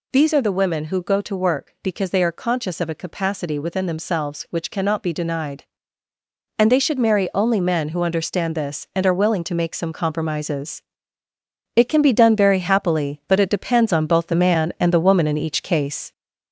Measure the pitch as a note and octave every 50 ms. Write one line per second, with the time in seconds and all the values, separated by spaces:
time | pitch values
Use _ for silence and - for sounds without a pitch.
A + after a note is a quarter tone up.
0 | _ _ - C4 D4+ D#4 D#4 C#4+ A3+ G#3 F#3 F#3 G3 F#3 E3 D3+ D#3 D3+ F#3 F#3
1 | F3 - G3 G3+ G3 - G3+ F#3 F#3 F3+ D#3+ - _ _ _ _ - F#3+ - -
2 | G3 F3 - F#3+ F3 E3+ E3 - - A#3+ A#3+ B3+ - F#3 E3+ - E3+ D#3 D#3 -
3 | - E3 - - G3 F#3+ G3+ - - D#3 D3+ D3 C#3+ E3+ - F#3+ F#3+ F3 D#3+ D#3
4 | - - F3+ D#3+ D3+ D3 D3+ - - _ - E3+ - - - G3+ F#3+ G3+ G#3+ -
5 | - F3+ D#3+ - E3+ E3 E3 E3 D#3 C#3+ C#3+ C#3 _ _ _ _ _ _ _ _
6 | _ _ _ _ _ _ _ _ _ _ _ - G#3+ A3 B3 C4+ - - C#4+ B3+
7 | A#3 A3+ G#3+ G3+ F#3+ E3+ - F#3+ G#3+ A#3+ A#3+ G3+ F3+ F3+ F3+ E3+ D3+ D3+ D#3+ F3
8 | F3 E3+ D#3+ E3 D#3+ - - F#3 E3+ E3 D#3 D#3+ D3 C#3+ D3 - - _ _ F#3+
9 | F#3 F#3+ F3+ F3 G3+ A3+ A3 F3 E3+ - F3 E3+ E3+ E3 - - E3 D#3+ D#3 -
10 | F3+ D#3+ D3+ E3+ D#3+ D#3+ D3+ D3+ D3 - D3 C#3 C#3+ - - - _ _ _ _
11 | _ _ _ _ _ _ _ _ _ _ _ _ _ _ _ A#3 A#3+ - - D4+
12 | C#4+ C#4+ A3+ A3+ A3+ A3+ A3 G3+ G3+ G3+ G3 F#3 F3 E3+ G3 G3 - F3+ D#3+ D#3
13 | D3 C#3+ C#3+ - _ _ G3 F#3+ G3+ F#3+ - F#3 - - B3 A#3+ A#3 G#3+ F3+ D#3
14 | D#3 D3+ E3+ E3 E3 - E3 E3+ F3+ F#3 F3 D#3+ D#3+ E3 - _ F3 F3 F3 E3
15 | E3 F#3 G3 F#3 D3+ D#3 D3 D3+ D#3 D#3 - - - - F#3 D3+ C#3+ C#3+ - -
16 | - - _ _ _ _ _ _ _ _